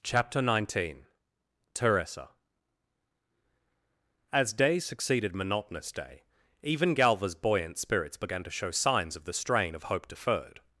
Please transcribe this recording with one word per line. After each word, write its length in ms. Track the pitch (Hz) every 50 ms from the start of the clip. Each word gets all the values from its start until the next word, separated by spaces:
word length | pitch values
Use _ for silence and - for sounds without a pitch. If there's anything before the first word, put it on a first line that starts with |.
| -
CHAPTER 380 | - - 120 120 - - 143
nineteen 640 | 127 123 113 107 104 - - 104 87 82 71 67 - _ _ _ _ _ _ _ _ _ _ _ _ _ _
TERESA 540 | - 123 117 104 92 80 - - 69 65 - _ _ _ _ _ _ _ _ _ _ _ _ _ _ _ _ _ _ _ _ _ _ _ _ _ _ _ _ _ _ _ _ _ _ _ _ _ _ _ _ -
As 180 | 143 131 113
day 280 | 110 113 135 147 170 180
succeeded 560 | - - - - - - 135 120 104 98 90
monotonous 560 | 95 95 95 101 104 104 - 87 80 - -
day, 320 | - - 69 64 67 69 _ _ _ _ _ _ _ _ -
even 320 | 147 160 147 180 180 156
Galva's 400 | 131 127 120 110 92 101 95 82
buoyant 420 | - - 110 107 98 82 82 85
spirits 400 | - - - 113 95 80 73 -
began 260 | - - 90 92 92 87
to 60 | 80
show 220 | - - 104 90
signs 440 | 87 - - 139 131 110 87 80 78
of 100 | 85 76
the 80 | 87 85
strain 420 | - - - 123 113 95 85 80
of 80 | 78 -
hope 240 | - 101 87 -
deferred. 540 | - - - - 123 113 82 65 - - - _ _ _ _